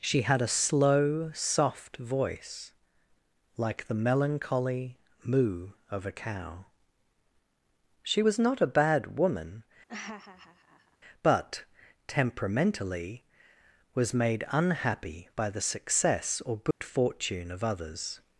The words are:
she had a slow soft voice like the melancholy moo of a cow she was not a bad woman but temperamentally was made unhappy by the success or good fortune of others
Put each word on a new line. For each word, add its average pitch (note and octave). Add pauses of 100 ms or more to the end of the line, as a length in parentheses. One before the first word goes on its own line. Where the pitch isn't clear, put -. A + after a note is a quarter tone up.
she C3+
had B2
a A#2
slow C#3+
soft -
voice A#2+ (800)
like A2
the -
melancholy B2+ (260)
moo G2+ (180)
of G2+
a F#2+
cow F#2 (1400)
she -
was G#3+
not B3
a E3
bad D3
woman G#2+ (1600)
but - (420)
temperamentally A2 (720)
was B2
made A#2
unhappy B2+
by A2
the G2+
success -
or A2+
good -
fortune F#2+
of F#2
others E2+ (200)